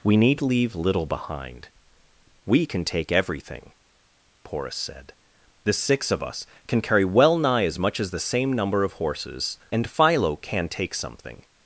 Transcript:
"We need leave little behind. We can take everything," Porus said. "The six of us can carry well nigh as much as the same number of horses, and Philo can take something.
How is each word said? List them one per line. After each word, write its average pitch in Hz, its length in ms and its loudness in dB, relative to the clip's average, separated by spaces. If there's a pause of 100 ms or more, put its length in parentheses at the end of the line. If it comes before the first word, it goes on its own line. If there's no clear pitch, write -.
"We 104 140 6
need 135 240 4
leave 123 340 0
little 87 300 0
behind. 67 640 -8 (760)
We 143 200 4
can 90 180 -4
take 82 280 -2
everything," 87 600 -2 (720)
Porus 67 320 -8
said. 69 380 -12 (500)
"The 104 100 2
six - 360 0
of 80 140 0
us - 240 -10 (200)
can 117 140 2
carry 101 240 4
well 131 320 6
nigh 127 280 2
as 82 120 -2
much 92 220 0
as 101 100 -4
the 90 100 -6
same 131 320 -2
number 101 320 0
of 95 100 -2
horses, 69 680 -6 (120)
and 113 160 0
Philo 135 500 2
can 87 320 -4
take - 260 -6
something. 58 480 -12 (220)